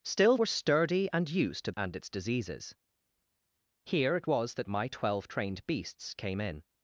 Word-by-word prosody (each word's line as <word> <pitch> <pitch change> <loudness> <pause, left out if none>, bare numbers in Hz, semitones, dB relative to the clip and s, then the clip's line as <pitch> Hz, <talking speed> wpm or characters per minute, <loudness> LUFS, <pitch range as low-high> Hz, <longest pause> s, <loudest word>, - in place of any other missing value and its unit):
Still 225 +6 +6
were 225 -2 +3
sturdy 170 +3 +3
and 165 -1 +1
used 175 +3 0
to - - -2
and 95 -3 -4
its - - -9
diseases. 105 0 -4 1.1
Here 135 +6 +2
it 170 -3 -3
was 120 -6 +1
that - - -4
my 100 +5 -1
twelve 100 -6 -2
trained 100 -1 -4
beasts - - -5
came 95 +1 -5
in. 90 -8 -5
120 Hz, 165 wpm, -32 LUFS, -, 1.1 s, Still